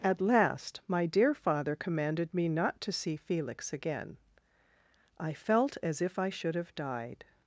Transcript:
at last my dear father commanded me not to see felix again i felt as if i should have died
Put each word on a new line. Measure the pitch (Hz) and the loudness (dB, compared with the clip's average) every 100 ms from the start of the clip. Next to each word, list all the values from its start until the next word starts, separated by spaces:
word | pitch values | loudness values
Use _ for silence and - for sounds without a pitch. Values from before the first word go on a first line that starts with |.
at | 196 180 | 2 2
last | 190 240 165 131 - - - | 4 6 6 2 -10 -14 -2
my | 175 | 0
dear | 170 185 262 | 2 4 4
father | 294 185 151 147 | 4 0 0 0
commanded | 151 - 160 151 160 170 | -2 -2 0 0 0 -2
me | 180 170 | 0 0
not | 160 202 - | 2 0 -2
to | - | -6
see | - 175 151 | -4 -4 -6
felix | - 170 131 - - | -4 -4 -2 -8 -8
again | 139 165 135 98 - _ _ _ _ _ _ _ _ _ - | -6 -4 -4 -8 -14 _ _ _ _ _ _ _ _ _ -8
i | 160 | -8
felt | 156 - 226 277 - | -6 2 2 2 -2
as | 165 151 | -4 -2
if | 180 - | -2 -2
i | 190 | -4
should | 190 165 | -2 -4
have | 170 170 - | -4 -6 -8
died | 139 120 120 131 - _ | -6 -6 -8 -12 -18 _